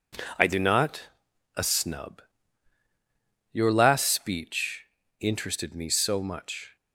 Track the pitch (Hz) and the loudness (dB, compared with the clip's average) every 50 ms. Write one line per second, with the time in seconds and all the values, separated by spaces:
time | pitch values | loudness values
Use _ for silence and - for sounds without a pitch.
0 | _ _ - - - - - - 95 90 90 95 95 98 101 117 147 151 - - | _ _ -14 -12 -12 -12 0 2 2 2 2 2 4 4 4 4 2 2 -4 -12
1 | - - _ _ _ _ _ _ _ _ _ - - - - - - 85 78 69 | -18 -20 _ _ _ _ _ _ _ _ _ -6 -2 -2 -2 -2 -2 -4 -8 -8
2 | - - - - _ _ _ _ _ _ _ _ _ _ _ _ _ _ _ _ | -10 -14 -16 -20 _ _ _ _ _ _ _ _ _ _ _ _ _ _ _ _
3 | _ _ _ _ _ _ _ _ _ _ _ 113 113 113 110 110 117 135 139 135 | _ _ _ _ _ _ _ _ _ _ _ 0 2 4 6 8 8 8 6 4
4 | - - - - - 107 92 82 80 _ - - - - - - - _ _ _ | 2 0 0 -2 -2 -4 -4 -4 -4 _ -6 -6 -6 -6 -8 -14 -18 _ _ _
5 | _ _ _ _ - 107 107 107 - 92 - - - 76 80 85 82 80 - - | _ _ _ _ -2 -2 -2 -2 -4 -8 -6 -6 -8 -8 -8 -8 -4 -2 -2 -2
6 | - - 104 98 95 95 90 78 - - - - - - _ _ _ _ | 0 0 -2 -2 -2 -4 -8 -8 -10 -12 -14 -14 -14 -18 _ _ _ _